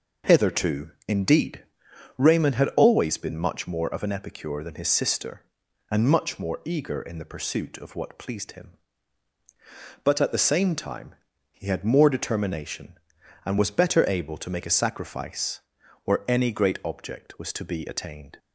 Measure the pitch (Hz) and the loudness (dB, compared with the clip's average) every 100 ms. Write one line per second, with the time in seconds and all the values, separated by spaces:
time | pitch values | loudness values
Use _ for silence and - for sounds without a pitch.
0 | _ _ - 175 101 - 87 71 82 _ | _ _ 4 6 6 2 -2 -2 -8 _
1 | - 101 95 160 185 - _ _ _ - | -2 -2 4 4 4 -8 _ _ _ -20
2 | - - 139 165 151 120 135 - 233 185 | -18 4 4 6 2 2 2 6 6 6
3 | 82 - 78 80 87 - - 85 82 87 | 0 -2 -4 -2 -2 -2 -6 -4 -2 -2
4 | 101 98 98 - 78 73 80 78 85 - | -4 -4 -8 -10 -6 -6 -6 -6 -2 -2
5 | 131 - - - _ _ _ _ _ 107 | -2 -4 -6 -12 _ _ _ _ _ 0
6 | 120 160 - - 85 78 160 170 - 73 | 4 2 0 -6 -6 -6 -4 -6 -4 -6
7 | - 85 78 85 - 113 76 - 73 85 | -6 -10 -10 -8 -4 -4 -6 -10 -12 -8
8 | 78 - - 110 - - 82 _ _ _ | -10 -10 -10 -10 -10 -14 -18 _ _ _
9 | _ _ _ _ _ _ - - - - | _ _ _ _ _ _ -20 -20 -20 0
10 | - 143 143 110 - 160 190 160 - 57 | 0 2 2 2 2 2 2 0 -6 -10
11 | 60 - _ _ _ _ 98 92 101 135 | -12 -20 _ _ _ _ -2 0 4 6
12 | 151 131 - 110 101 82 73 - 73 - | 6 4 -2 0 0 -4 -8 -12 -14 -20
13 | _ _ - - - 101 101 - 175 165 | _ _ -20 -10 -2 0 2 2 4 4
14 | - 95 76 80 - 90 - - 117 - | 2 0 -4 -8 -6 -6 -2 0 0 -2
15 | 87 65 69 - - - _ _ _ _ | -8 -8 -8 -8 -8 -10 _ _ _ _
16 | - 101 - 123 123 107 98 - 82 78 | 0 0 2 2 0 2 0 0 -6 -8
17 | - 64 - - 82 - 87 82 78 - | -10 -12 -14 -12 -10 -8 -6 -6 -6 -8
18 | 85 76 71 - _ | -10 -12 -16 -20 _